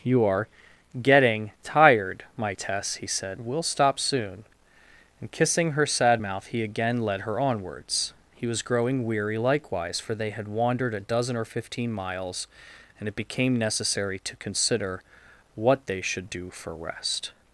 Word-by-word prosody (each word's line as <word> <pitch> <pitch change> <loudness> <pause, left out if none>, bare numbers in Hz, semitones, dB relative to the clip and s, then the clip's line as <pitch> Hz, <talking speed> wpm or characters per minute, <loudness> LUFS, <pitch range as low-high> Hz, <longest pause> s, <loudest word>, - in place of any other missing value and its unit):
"You 125 -2 +4
are 95 -1 +1 0.5
getting 120 -5 +6
tired, 110 -11 +6
my 105 -4 -3
Tess!" 100 +1 -3
he - - -11
said. 95 +4 -3
"We'll 130 +8 -4
stop 140 -4 +3
soon." 110 -9 -1 0.7
And - - -13
kissing 165 +1 +3
her 150 0 +2
sad 120 -4 +4
mouth, 95 -2 -6
he 115 -2 -3
again 115 +2 -1
led 100 -2 -2
her 110 0 -4
onwards. 120 -9 -1 0.2
He - - -10
was 115 -3 -1
growing 120 +1 0
weary 110 -1 -2
likewise, 115 - -1
for 115 - -6
they 110 -1 -4
had 105 0 -9
wandered 120 +2 0
a 100 - -5
dozen 120 +4 -1
or 115 - -3
fifteen 120 +1 -6
miles, 95 -2 -6 0.5
and 105 - -9
it 105 - -6
became 125 +3 0
necessary 105 -3 0
to - - -7
consider 100 -2 -1 0.5
what 130 +4 +2
they 95 -1 -4
should 90 +1 -3
do 90 -3 -9
for 80 - -11
rest. 80 0 -4
110 Hz, 160 wpm, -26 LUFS, 100-125 Hz, 0.7 s, getting